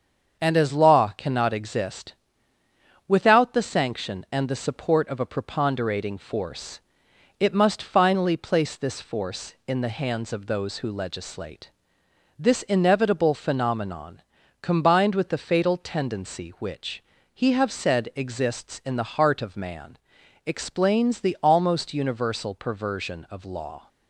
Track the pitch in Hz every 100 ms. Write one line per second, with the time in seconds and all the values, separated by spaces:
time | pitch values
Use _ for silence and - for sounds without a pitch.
0 | _ _ _ _ 160 160 147 143 156 147
1 | 107 - 143 127 117 107 107 120 95 -
2 | - _ _ _ _ _ _ _ _ _
3 | - 190 220 220 247 240 - 180 131 117
4 | - 95 - 135 135 135 - - - 156
5 | 147 127 123 - - - 143 127 117 104
6 | 101 98 - 110 87 - - - _ _
7 | _ _ _ _ 196 196 208 - - 196
8 | 185 190 180 165 - 175 151 - 135 -
9 | - 110 92 - - _ - 131 120 110
10 | 131 117 113 107 101 104 98 - 117 98
11 | 92 90 - - 80 - - _ _ _
12 | _ _ _ - 185 254 - 190 180 202
13 | 214 175 165 147 - 135 120 113 101 82
14 | 78 - _ _ _ _ - 170 165 175
15 | 208 196 180 160 - 170 175 180 - 165
16 | 135 104 95 - 85 - 104 82 - -
17 | _ _ _ _ 254 254 269 - 170 123
18 | 113 - 131 120 123 - - - - 123
19 | 113 - 156 139 107 101 90 82 73 -
20 | _ _ _ _ - 160 - - 190 220
21 | 240 233 190 - 151 165 180 170 - 147
22 | 139 113 120 110 107 98 120 101 104 98
23 | - 87 78 98 95 87 76 73 _ _